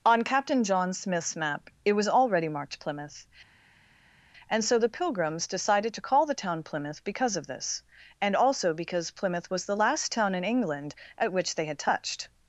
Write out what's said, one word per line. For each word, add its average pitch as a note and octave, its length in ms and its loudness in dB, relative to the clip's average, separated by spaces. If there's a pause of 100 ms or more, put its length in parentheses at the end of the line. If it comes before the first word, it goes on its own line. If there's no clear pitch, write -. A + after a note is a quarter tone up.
On A#3 200 6
Captain C4+ 400 2
John F#3 320 2
Smith's F3 400 -2
map D3+ 340 -4 (160)
it G#3 80 6
was G#3 140 2
already G3 400 4
marked D3 320 -6
Plymouth, D3 480 -8 (1200)
and A3 120 2
so A#3 160 2
the A3 120 4
Pilgrims E3+ 560 -2
decided G3+ 480 0
to - 80 -10
call D4 240 4
the C#4+ 100 -2
town E3+ 260 -4
Plymouth D3 400 -6
because G#3 320 -2
of D3 120 -6
this, - 340 -8 (400)
and G3+ 160 2
also G3+ 380 2
because E3+ 360 -4
Plymouth F3 380 -4
was F#3 160 -4
the G3+ 180 0
last C4 300 2
town G3+ 240 0
in F3+ 100 -2
England D#3+ 520 -2 (200)
at A3 160 0
which F#3 220 0
they D#3+ 120 -2
had D3+ 120 -6
touched. - 500 -2 (200)